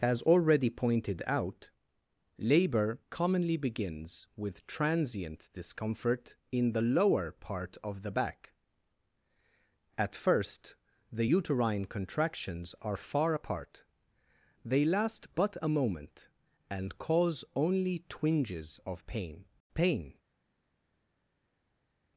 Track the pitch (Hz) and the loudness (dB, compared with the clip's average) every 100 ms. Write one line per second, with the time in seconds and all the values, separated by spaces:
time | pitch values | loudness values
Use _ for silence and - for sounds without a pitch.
0 | 123 123 160 180 160 151 123 - 120 117 | 2 2 6 6 8 6 4 2 2 2
1 | 104 90 - 135 92 - - _ _ _ | 2 -4 -2 0 -2 -6 -20 _ _ _
2 | _ _ _ - 107 156 185 113 107 120 | _ _ _ -4 4 4 4 2 0 -2
3 | _ - 175 185 170 165 139 113 95 78 | _ -2 0 2 0 0 -2 -2 -4 -4
4 | 82 - - - 104 - - - 151 165 | -8 -12 -14 -6 -6 -6 -14 -2 0 2
5 | 139 110 82 78 - 92 87 - 110 113 | 0 -2 -6 -10 -12 -10 -10 -6 -6 -2
6 | 120 123 - - _ 123 120 113 117 139 | -2 -2 -6 -20 _ 0 2 2 2 4
7 | 202 127 82 - - 95 90 - 107 98 | 4 2 -2 -8 -6 -6 -6 -8 -10 -6
8 | 101 117 107 - - _ _ _ _ _ | -4 -2 -2 -4 -20 _ _ _ _ _
9 | _ _ _ _ _ _ _ _ _ - | _ _ _ _ _ _ _ _ _ -2
10 | 101 - - 139 98 - - - _ _ | -2 0 2 2 2 -6 -16 -20 _ _
11 | _ 107 117 180 - 131 113 104 98 104 | _ -2 2 2 2 2 2 0 -4 -6
12 | 95 - 160 - - 85 85 - 107 98 | -4 -2 -2 -2 -8 -6 -8 -8 -6 -6
13 | - 139 165 156 - 85 - - _ _ | -2 0 0 -2 -4 -6 -6 -18 _ _
14 | _ _ _ _ _ _ 117 135 151 190 | _ _ _ _ _ _ 0 2 2 2
15 | 220 - - - 208 - 160 151 127 82 | 0 -4 -6 -2 -2 0 0 2 2 -2
16 | 73 - - _ _ _ _ 98 95 - | -8 -18 -20 _ _ _ _ -4 -4 -6
17 | - 160 175 151 - 139 160 190 185 180 | 0 2 2 -2 -6 0 2 2 0 -4
18 | _ - 156 160 113 85 78 - - 92 | _ -2 2 2 0 -4 -8 -10 -8 -8
19 | - 113 85 80 - _ _ - 180 123 | -6 -6 -6 -10 -18 _ _ 0 2 0
20 | 71 - _ _ _ _ _ _ _ _ | -4 -14 _ _ _ _ _ _ _ _
21 | _ _ _ _ _ _ _ _ _ _ | _ _ _ _ _ _ _ _ _ _
22 | _ | _